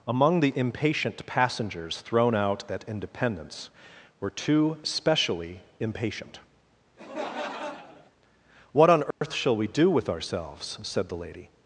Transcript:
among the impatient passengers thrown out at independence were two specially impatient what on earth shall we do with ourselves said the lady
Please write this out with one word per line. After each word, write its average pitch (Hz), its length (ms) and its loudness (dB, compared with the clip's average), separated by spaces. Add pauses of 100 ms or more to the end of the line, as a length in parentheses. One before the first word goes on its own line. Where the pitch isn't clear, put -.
among 143 320 4
the 143 160 4
impatient 127 720 -2
passengers 92 720 -2
thrown 117 320 4
out 101 380 0
at 92 160 -8
independence 95 800 -6 (500)
were 98 120 -6
two 151 520 2
specially 92 800 -2 (200)
impatient 110 580 -6 (2250)
what 160 200 8
on 156 140 6
earth - 280 -6
shall 123 240 2
we 107 100 0
do 151 220 4
with 139 200 2
ourselves 82 760 -8
said 92 260 -4
the 90 80 -6
lady 85 320 -12 (160)